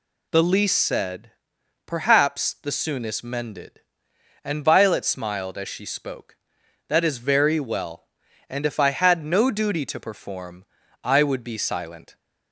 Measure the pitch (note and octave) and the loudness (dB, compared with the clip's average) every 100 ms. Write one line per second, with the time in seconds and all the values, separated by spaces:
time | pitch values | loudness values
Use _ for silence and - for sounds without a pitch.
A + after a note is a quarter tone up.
0 | _ _ _ D#3+ F3 G3 G3+ - - A#2+ | _ _ _ 2 4 2 2 0 0 0
1 | F#2+ F#2 A2+ _ _ _ _ _ - E3 | -2 -6 -12 _ _ _ _ _ -8 -4
2 | G#3 A3 C#3+ - - - C#3+ - - C3+ | 4 6 6 0 -8 -6 -8 -6 -4 -4
3 | A2+ - A#2+ A#2+ A#2+ F#2 E2+ _ _ _ | -4 -6 -6 -6 -6 -10 -14 _ _ _
4 | _ _ _ _ C#3+ D3+ C#3+ E3+ G3+ D#3 | _ _ _ _ -8 -2 4 6 6 4
5 | - - A2 G2+ F#2+ F#2+ G2 - G#2 - | -2 -4 -2 -2 -4 -6 -8 -10 -12 -10
6 | G#2 D#2 - _ _ _ _ _ _ D#3 | -10 -12 -16 _ _ _ _ _ _ 0
7 | E3 B2+ B2 C#3 D3+ D#3 B2+ G#2 F2 E2 | 0 -2 0 2 2 0 -2 -4 -4 -10
8 | _ _ _ _ _ C#3 D3 - C#3 C3+ | _ _ _ _ _ -4 -2 2 0 4
9 | F#3 F3 D3+ F3+ C4 G#3 G#3+ E3+ C3 A#2+ | 2 2 2 2 2 0 0 0 -4 -6
10 | A2+ G#2 - F#2+ F2+ F2+ - _ _ _ | -10 -10 -8 -8 -10 -14 -20 _ _ _
11 | A#2+ C#3 D3 C3 A#2 A2 - F2+ E2 E2 | 2 2 4 0 -4 -6 -4 -4 -6 -12
12 | - - _ _ _ | -18 -20 _ _ _